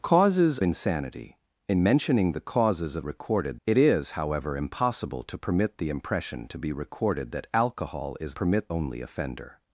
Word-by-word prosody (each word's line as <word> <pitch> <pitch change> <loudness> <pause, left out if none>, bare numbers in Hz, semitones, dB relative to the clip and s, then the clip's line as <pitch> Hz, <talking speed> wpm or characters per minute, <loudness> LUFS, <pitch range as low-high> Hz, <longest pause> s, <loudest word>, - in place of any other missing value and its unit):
CAUSES 175 -4 +6
INSANITY 85 -6 -2 0.3
In 90 -2 +4
mentioning 115 - +4
the - - -5
causes 95 -9 +1
of 80 -3 -5
recorded, 70 -3 -3
it 110 - +3
is, 130 - +5
however, 75 -2 -3
impossible 75 - -2
to - - -9
permit 105 +4 -1
the 80 -3 -2
impression 70 -3 -4
to - - -11
be 75 - -4
recorded 70 -3 -3
that - - -7
alcohol 115 +2 -1
is 75 -4 -7
permit 95 +6 0
only 70 -8 -3
offender. 60 0 -8
85 Hz, 155 wpm, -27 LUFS, 75-110 Hz, 0.3 s, CAUSES